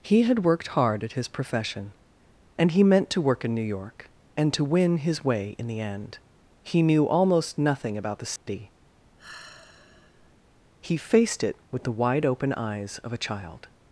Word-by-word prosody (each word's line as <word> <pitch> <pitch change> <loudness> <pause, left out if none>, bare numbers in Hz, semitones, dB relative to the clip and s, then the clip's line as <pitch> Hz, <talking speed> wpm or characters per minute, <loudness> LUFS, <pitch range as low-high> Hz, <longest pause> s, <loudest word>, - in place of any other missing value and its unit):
He 215 +3 +5
had 235 -5 +2
worked 165 0 +2
hard 110 -3 +1
at 115 - -7
his 125 -1 -4
profession, 110 -6 -5 0.6
and 170 +1 +4
he 195 +4 +6
meant 195 -1 +6
to 185 - +1
work 130 -5 0
in 115 - -2
New 115 -1 -2
York, 105 0 -9 0.3
and 150 -1 +1
to 145 +3 +1
win 170 +3 +3
his 160 0 -2
way 105 -6 -2
in 120 - -7
the 110 -1 -6
end. 105 -1 -8 0.5
He 170 - +1
knew 155 -2 +5
almost 170 -1 +2
nothing 140 -7 -1
about 105 -1 -7
the - - -11
city, - - -8 2.1
he 170 - -1
faced 225 +8 +3
it - - -2 0.2
with 125 -1 -7
the 125 - -2
wide 125 +6 +1
open 135 +1 0
eyes 105 -3 -7
of 120 - -10
a 120 - -5
child. 100 -7 -8
130 Hz, 175 wpm, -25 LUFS, 110-165 Hz, 2.1 s, he